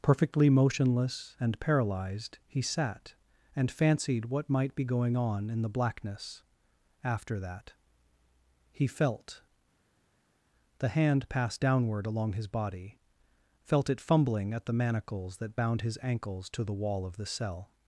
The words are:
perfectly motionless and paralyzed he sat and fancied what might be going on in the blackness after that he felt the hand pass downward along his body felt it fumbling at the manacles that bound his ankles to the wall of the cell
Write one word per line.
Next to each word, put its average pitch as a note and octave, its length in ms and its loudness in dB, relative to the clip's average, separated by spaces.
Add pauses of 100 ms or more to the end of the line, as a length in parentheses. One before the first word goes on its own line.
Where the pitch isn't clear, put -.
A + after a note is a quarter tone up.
perfectly D3 480 6
motionless C3 880 4
and A#2 200 0
paralyzed G2+ 880 -2
he C3+ 140 -4
sat - 520 -4 (420)
and B2+ 140 2
fancied D3 560 2
what C3+ 240 -4
might C3+ 260 0
be C#3+ 80 -2
going A#2+ 320 0
on A2 360 -2
in A2+ 100 -2
the A2+ 80 -2
blackness G#2+ 720 -4 (640)
after A#2 360 -4
that F#2 340 -12 (1000)
he C#3 160 -2
felt - 560 -4 (1400)
the B2+ 100 0
hand D3 420 2
pass B2 260 -2
downward A#2+ 500 2
along A2 280 -2
his G#2 140 -4
body G2 520 -6 (640)
felt C#3+ 260 2
it - 120 0
fumbling A2+ 520 2
at A#2 120 -6
the A#2 80 -2
manacles A2 640 -2
that A2 180 -10
bound A#2 260 0
his A2 220 -2
ankles G#2 460 -4
to A#2 160 -4
the G#2 80 -4
wall G2+ 320 -2
of F#2 100 -8
the G#2 120 -8
cell G2 440 -8 (160)